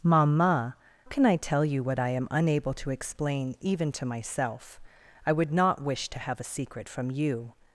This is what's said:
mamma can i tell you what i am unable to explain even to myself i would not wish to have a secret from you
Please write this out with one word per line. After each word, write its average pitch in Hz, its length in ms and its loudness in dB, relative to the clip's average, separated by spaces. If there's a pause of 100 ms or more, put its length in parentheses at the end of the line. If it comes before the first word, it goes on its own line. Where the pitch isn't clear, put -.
mamma 156 720 4 (300)
can 277 200 2
i 208 120 6
tell 147 260 0
you 143 200 0
what 131 140 0
i 123 120 2
am 127 200 -2
unable 151 460 2
to - 160 -6
explain 135 720 -4
even 170 320 0
to - 120 -6
myself 120 720 -6 (460)
i 156 60 2
would 156 200 2
not 185 300 2
wish 139 280 -4
to - 100 -10
have 131 200 -6
a 127 40 -8
secret - 460 -8
from 127 200 -4
you 131 440 -2 (220)